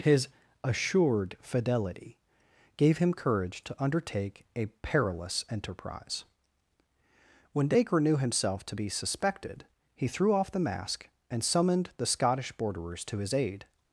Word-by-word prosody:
His 140 -3 +5 0.3
assured 125 - +2
fidelity 120 -7 -2 0.6
gave 155 +2 +6
him 175 +1 +4
courage 100 - -1
to - - -8
undertake 125 - -2
a 115 -2 -1
perilous 95 -4 -1
enterprise. 110 -3 -7 1.3
When 145 -1 +2
Dacre 220 -2 +5
knew 155 0 +4
himself 115 -7 +1
to - - -7
be 105 -2 -4
suspected 195 - -2 0.3
he 130 - -1
threw 190 - +3
off 195 -1 +2
the 195 - -2
mask 165 - -3 0.2
and 115 -2 -3
summoned 180 +3 +4
the 120 - -2
Scottish 125 +1 +2
borderers 85 -6 -5
to 110 - -6
his 100 -1 -3
aid. 110 -8 -1
125 Hz, 135 wpm, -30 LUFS, 100-160 Hz, 1.3 s, gave